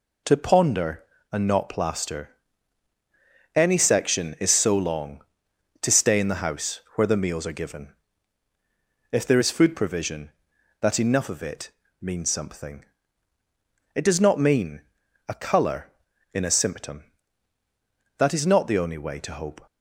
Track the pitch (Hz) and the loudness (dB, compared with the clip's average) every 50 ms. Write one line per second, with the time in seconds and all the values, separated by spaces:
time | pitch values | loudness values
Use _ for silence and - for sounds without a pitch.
0 | _ _ _ _ _ - 147 143 - - 185 185 180 156 107 95 85 80 82 - | _ _ _ _ _ 2 2 2 4 4 4 4 4 4 0 0 -2 -4 -6 -10
1 | _ _ _ _ _ _ - 104 101 101 101 95 - - - - 87 80 80 - | _ _ _ _ _ _ -4 -2 0 2 2 0 0 -2 -6 -4 -4 -4 -4 -6
2 | - - 80 73 73 - _ _ _ _ _ _ _ _ _ _ _ _ _ _ | -8 -8 -8 -10 -12 -14 _ _ _ _ _ _ _ _ _ _ _ _ _ _
3 | _ _ _ _ _ _ _ _ _ _ _ 156 160 175 180 175 - - 110 98 | _ _ _ _ _ _ _ _ _ _ _ 2 2 4 4 2 4 4 4 2
4 | - - - 101 87 80 76 - 98 95 - - - 113 101 98 92 85 80 80 | 2 0 -4 -2 -4 -6 -6 -4 0 0 2 2 4 2 2 2 2 0 -2 -4
5 | 73 73 73 73 _ _ _ _ _ _ _ _ _ _ _ _ - - 120 - | -6 -8 -14 -18 _ _ _ _ _ _ _ _ _ _ _ _ -2 2 2 4
6 | - 113 107 101 101 98 95 87 95 82 73 71 - - - - _ _ - - | 4 4 2 2 2 0 -2 -2 -4 -6 -6 -6 -8 -8 -8 -10 _ _ -2 0
7 | 107 98 110 101 95 90 85 82 78 82 78 85 82 76 - 76 71 73 _ _ | 2 2 2 0 0 -2 -2 -4 -6 -8 -8 -8 -10 -10 -10 -16 -16 -18 _ _
8 | _ _ _ _ _ _ _ _ _ _ _ _ _ _ _ _ _ _ _ _ | _ _ _ _ _ _ _ _ _ _ _ _ _ _ _ _ _ _ _ _
9 | _ _ - 117 - - 131 123 120 - - - 165 160 160 - 107 87 90 85 | _ _ -4 -4 2 4 4 4 4 0 4 4 4 4 4 -2 -4 -2 -2 -4
10 | 80 - 80 76 76 76 _ _ _ _ _ _ _ _ _ _ - 104 - - | -6 -6 -8 -10 -14 -16 _ _ _ _ _ _ _ _ _ _ 0 0 2 2
11 | 113 117 123 135 - - 92 73 82 73 - - - - _ _ _ _ _ _ | 0 2 2 0 0 -4 -10 -8 -8 -10 -10 -10 -16 -20 _ _ _ _ _ _
12 | - 92 90 87 82 - - 85 76 71 - - - 73 71 69 - _ _ _ | -8 -6 -6 -4 -4 -4 -4 -4 -8 -10 -12 -14 -14 -14 -14 -16 -20 _ _ _
13 | _ _ _ _ _ _ _ _ _ _ _ _ _ _ _ _ _ _ _ - | _ _ _ _ _ _ _ _ _ _ _ _ _ _ _ _ _ _ _ 0
14 | 151 196 180 175 208 202 - - 143 143 147 127 92 78 73 73 _ _ _ _ | 2 2 4 6 4 4 4 4 4 4 4 2 0 -4 -8 -16 _ _ _ _
15 | _ _ _ _ _ - - _ - - - 185 127 78 67 69 - _ _ _ | _ _ _ _ _ -10 -10 _ -4 0 2 2 2 2 -2 -6 -10 _ _ _
16 | _ _ _ _ _ _ _ 98 92 87 - - - 101 85 - - - 73 78 | _ _ _ _ _ _ _ -4 -2 0 0 0 0 -2 -4 -8 -14 -14 -14 -16
17 | - _ _ _ _ _ _ _ _ _ _ _ _ _ _ _ _ _ _ _ | -18 _ _ _ _ _ _ _ _ _ _ _ _ _ _ _ _ _ _ _
18 | _ _ _ _ 135 139 - 156 143 180 196 202 - - 110 92 87 82 80 78 | _ _ _ _ 0 0 2 0 2 4 4 4 4 2 0 0 0 -2 -6 -8
19 | 71 78 71 73 - - 82 78 80 76 76 - - _ _ _ | -8 -8 -8 -8 -10 -12 -10 -10 -10 -10 -10 -14 -20 _ _ _